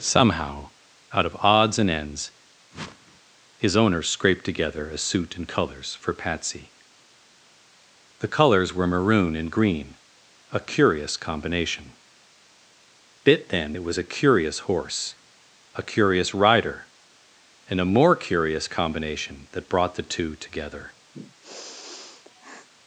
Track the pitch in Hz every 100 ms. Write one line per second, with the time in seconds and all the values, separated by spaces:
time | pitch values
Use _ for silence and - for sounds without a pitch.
0 | - 151 117 80 73 71 71 _ _ _
1 | _ 104 82 - 101 107 110 104 101 80
2 | 76 73 - _ _ _ _ - - -
3 | _ _ _ _ _ _ 107 98 113 85
4 | - - 98 90 - 85 78 78 76 76
5 | - 98 82 - 78 - 78 69 - -
6 | - - 90 78 - - - _ _ _
7 | _ _ _ _ _ _ _ _ _ _
8 | _ _ 107 - 151 98 90 87 90 90
9 | 95 110 87 80 82 110 110 80 69 -
10 | _ _ _ _ _ 104 - - 135 78
11 | 73 - - 78 78 87 80 - 67 -
12 | _ _ _ _ _ _ _ _ _ _
13 | _ _ 135 151 - 90 76 85 85 85
14 | 85 - 143 110 78 - - 87 - -
15 | - - _ _ _ _ _ - - -
16 | 101 92 87 98 101 113 78 69 - _
17 | _ _ _ _ _ _ - 92 92 107
18 | 165 170 - 87 80 78 - - 82 78
19 | 78 73 - 69 69 90 - 92 90 -
20 | 82 - 82 76 - - 73 71 - -
21 | _ - - _ - - - - - 359
22 | - - - _ - - - _